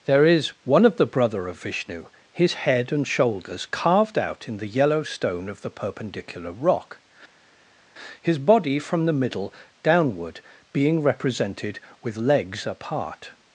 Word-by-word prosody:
There 140 +1 +6
is 165 -5 +4
one 140 - +6
of 240 - +6
the - - +5
brother 110 -8 0
of 90 -3 -10
Vishnu, 85 -1 -7 0.2
his 175 0 +2
head 125 0 +2
and 145 -4 0
shoulders 105 -7 -1
carved 210 +5 +2
out - - -3
in 115 -4 -7
the 110 - -8
yellow 145 +8 +2
stone 90 -9 -4
of 100 - -11
the - - -7
perpendicular - - -9
rock, - - -1 1.2
his 165 -3 0
body 145 -3 +4
from 165 +2 -2
the 165 -4 +1
middle 115 -6 -3 0.3
downward 130 - +2 0.3
being 150 +3 +2
represented 105 -7 -2 0.2
with 115 -3 -7
legs 110 -6 0
apart. - - -8
135 Hz, 145 wpm, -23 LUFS, 105-155 Hz, 1.2 s, There